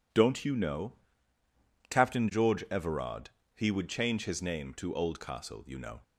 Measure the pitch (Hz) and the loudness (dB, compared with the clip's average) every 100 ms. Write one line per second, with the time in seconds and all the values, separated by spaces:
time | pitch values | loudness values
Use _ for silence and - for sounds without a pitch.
0 | _ 110 117 131 147 127 85 73 107 - | _ 6 6 4 -2 0 -2 -2 -6 -10
1 | _ _ _ _ _ _ _ _ _ 131 | _ _ _ _ _ _ _ _ _ 2
2 | 127 123 110 101 113 107 - 98 82 76 | 2 2 0 4 4 4 0 -2 -2 -2
3 | 64 57 - _ _ _ 107 98 85 - | -4 -8 -12 _ _ _ 0 2 -2 -2
4 | 120 110 107 85 90 82 67 - 90 - | 0 0 -2 -4 -2 -4 -6 -6 -4 0
5 | 85 78 - 62 - 53 - 65 58 57 | -2 -2 -8 -10 -10 -14 -12 -10 -10 -14
6 | _ | _